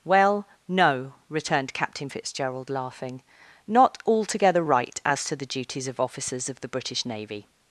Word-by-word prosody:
"Well, 195 +3 +5 0.2
no," 140 -8 +3 0.2
returned 150 -3 -1
Captain 145 -2 -4
Fitzgerald, 130 -1 -6
laughing, 130 -1 -7 0.4
"not 245 +5 +6
altogether 205 -5 +4
right 125 -6 +1
as 140 -1 +2
to 155 - -3
the 135 -1 -9
duties 130 +1 -5
of 130 - -8
officers 130 0 -3
of 130 - -10
the 130 - -9
British 125 0 -3
navy. 105 -3 -9
135 Hz, 150 wpm, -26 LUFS, 130-175 Hz, 0.4 s, not